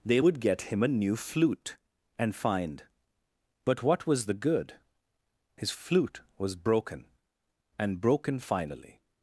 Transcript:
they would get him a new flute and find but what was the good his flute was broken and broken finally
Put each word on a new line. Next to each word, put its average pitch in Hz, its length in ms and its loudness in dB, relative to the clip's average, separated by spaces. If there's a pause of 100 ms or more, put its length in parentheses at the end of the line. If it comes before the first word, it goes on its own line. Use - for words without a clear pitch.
they 120 160 4
would 147 240 4
get 101 300 0
him 104 120 2
a 127 60 4
new 107 280 2
flute - 600 0 (400)
and 113 180 0
find 92 500 -2 (800)
but 127 180 0
what 160 240 0
was 131 200 0
the 101 120 -2
good 123 360 -2 (800)
his - 140 -6
flute - 500 -2 (160)
was 95 180 -4
broken 90 520 -2 (720)
and 98 220 -2
broken 135 380 0
finally 80 640 -6 (220)